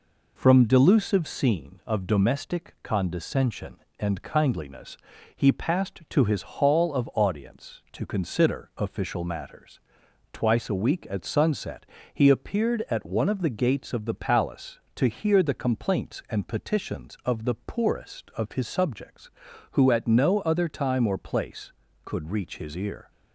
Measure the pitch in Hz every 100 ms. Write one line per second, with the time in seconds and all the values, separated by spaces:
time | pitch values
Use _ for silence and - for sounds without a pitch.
0 | _ _ _ _ 131 131 113 131 143 214
1 | - 190 156 - 135 90 73 92 - 107
2 | 92 104 101 139 - 170 - _ - 104
3 | 92 85 - 135 127 - 78 90 _ _
4 | 104 95 - 156 147 90 71 67 - -
5 | - - - _ 135 131 - 180 190 -
6 | - 156 104 101 - - 143 156 170 139
7 | 120 - 101 73 64 - - - _ -
8 | - 92 87 - 160 67 - - 101 -
9 | 92 87 87 80 71 - - - _ _
10 | _ _ _ - 110 117 - 95 110 180
11 | - 98 - 147 160 135 85 64 _ -
12 | - - 139 135 - 202 226 233 - 113
13 | 87 98 156 202 170 107 123 139 - 120
14 | 107 104 - 123 76 58 - - _ -
15 | 127 - 208 202 151 127 123 113 - 170
16 | 76 - _ 110 - 110 - 214 - 110
17 | 120 - - 117 113 120 - - 226 71
18 | - - - - 110 - 123 - 180 107
19 | - _ - _ - - - - 131 117
20 | 113 113 147 202 165 160 170 - 135 131
21 | 113 95 - 117 78 - - _ _ _
22 | - 98 78 104 87 - 78 80 101 69
23 | - _ _